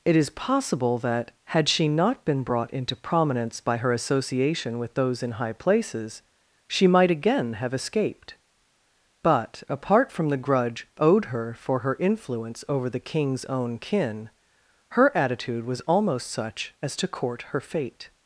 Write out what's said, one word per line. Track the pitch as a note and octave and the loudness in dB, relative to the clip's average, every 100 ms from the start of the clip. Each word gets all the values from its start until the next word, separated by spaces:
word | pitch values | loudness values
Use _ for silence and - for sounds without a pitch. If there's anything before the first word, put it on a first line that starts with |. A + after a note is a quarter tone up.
It | - | 4
is | D#3+ C#3+ | 4 2
possible | - - C#4 - A#2+ B2 A#2+ | -4 0 0 0 0 0 0
that, | B2 A#2 A#2 _ | 0 0 -2 _
had | - E3 D3+ | 0 2 2
she | - D#3 | 2 2
not | D3+ G3 C4+ | 4 2 0
been | - C#3 | -2 -2
brought | B2+ A#2+ A#2 | 0 -2 -2
into | C3+ B2+ | -6 -6
prominence | - - E3+ D#3 B2 A#2 - | -8 -2 2 2 0 -2 -4
by | - A#2 | -2 0
her | B2 | 0
association | A#2+ - C#3 C3 B2+ C#3 E3 B2 A#2 | 0 0 -2 0 0 0 0 -6 -6
with | A#2 | -4
those | - C3 B2 | -2 -2 -2
in | B2 | -6
high | A2 A#2 | -4 -6
places, | A2+ F3+ A3 G#3+ A2+ A2 - _ _ _ _ _ | -2 2 2 0 -8 -8 -12 _ _ _ _ _
she | - F#3 | 4 6
might | F3+ F3+ | 8 6
again | D#3+ G3+ C4+ A#2+ | 4 2 2 -2
have | G#2+ B2 | -4 -4
escaped; | B2+ - A3 E3+ - - - _ _ _ _ _ _ _ _ | -4 -4 -2 -2 -4 -18 -20 _ _ _ _ _ _ _ _
but, | E3 C3+ A2 - - | 2 2 0 -14 -8
apart | C#3 - G#3 C4+ | -8 4 4 4
from | - D#3 | 0 0
the | C#3 | 0
grudge | B2+ C3 A#2+ A#2 - - | 2 2 2 -6 -16 2
owed | D#3 G#3+ | 6 6
her | C3+ A#2+ A2+ | 2 -6 -6
for | A#2 - C3 | -8 -2 0
her | C3+ C3 | 0 0
influence | F3+ A3 - A#2+ A2+ A#2 - | 0 0 -4 -6 -6 -10 -4
over | C#3 B2 | -2 -2
the | B2 | -6
King's | - D#3+ C#3 C3 | -4 -2 0 -2
own | - C3 A#2+ A#2 | -4 -4 -4 -6
kin, | - G#3 C3 G#2+ A2+ _ _ _ _ _ _ | -2 0 0 -4 -12 _ _ _ _ _ _
her | - C4+ | 2 4
attitude | F3+ C3+ B2 - A#2 | 4 0 -2 -4 -6
was | A#2 B2+ | -4 -6
almost | - F#3 G#3 B2+ - | 2 2 2 -2 -4
such | - A2 - - _ | -6 -6 -8 -12 _
as | C#3 | -8
to | - F#3 | -4 -6
court | - B2+ A#2+ - | -4 -6 -6 -6
her | C#3 | -6
fate. | - E3+ B2 _ - _ | -4 -6 -6 _ -20 _